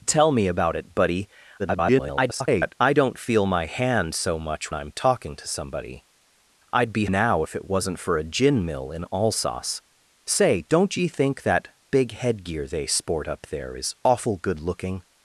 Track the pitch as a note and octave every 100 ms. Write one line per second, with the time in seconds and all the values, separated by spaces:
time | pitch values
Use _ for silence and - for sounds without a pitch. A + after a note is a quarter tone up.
0 | - D#3+ D#3 B2+ F#2+ F2+ E2+ D#2+ - -
1 | F2 F2+ G2 - - - F#2 F#2 E2+ C3
2 | C3 - C3 - C3 E3+ D#3+ - B2+ D3
3 | C3 - - A2 G2 F2+ E2 - B2+ A#2
4 | E2 D#2 F#2 E2 D#2+ D2+ - D2+ D2 -
5 | C3 B2 D#2 C#2 - - C#2+ C#2 A#1+ C2
6 | _ _ _ _ _ _ _ A#2+ A#2 A2
7 | G2+ F#2+ A#2 F2+ D#2 - - F#2+ F#2 E2
8 | - D#2+ D#2+ E2 C3+ C3 E2 C#2 C2 E2
9 | E2+ F#2+ A2 - - B1 - - _ _
10 | _ _ - - F#3+ G2 - D#3+ G3 -
11 | F3 - C3+ C3+ - F2+ - _ _ C3+
12 | A#2+ G#2+ B2 A2+ F2 D#2 C#2 E2 C#2 -
13 | - E2 D2 D2 - D2 C2 C2 - -
14 | B2+ A#2+ B2 G2 G2+ D#2+ E2 F2 F#2 F#2
15 | _ _